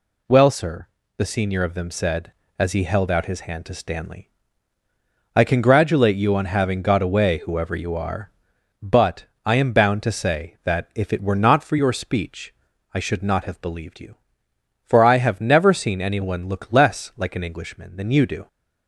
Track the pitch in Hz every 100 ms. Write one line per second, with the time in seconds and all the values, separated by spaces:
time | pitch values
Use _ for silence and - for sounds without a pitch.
0 | _ _ _ 131 139 - 85 90 - _
1 | _ - 101 - 104 95 90 85 87 -
2 | 90 82 - _ _ - 95 101 85 101
3 | 92 85 87 90 - 82 82 92 - 82
4 | 82 82 - _ _ _ _ _ _ _
5 | _ _ _ 110 117 127 120 139 160 156
6 | 117 98 101 98 92 101 95 92 92 98
7 | 92 104 101 80 - 82 82 85 85 82
8 | 82 87 98 _ _ _ _ _ 101 120
9 | 95 - _ _ 104 123 135 113 104 104
10 | 117 - 95 78 78 _ - 85 - -
11 | 101 110 98 101 110 151 - 151 139 -
12 | - 120 87 - - _ _ _ _ 95
13 | - 95 98 95 - 92 87 85 78 -
14 | 110 - _ _ _ _ _ _ _ 117
15 | 117 127 123 101 113 151 196 180 - 92
16 | 95 101 95 90 90 95 - 123 139 -
17 | - - 92 - 85 85 87 - 90 90
18 | 101 143 120 78 - _ _ _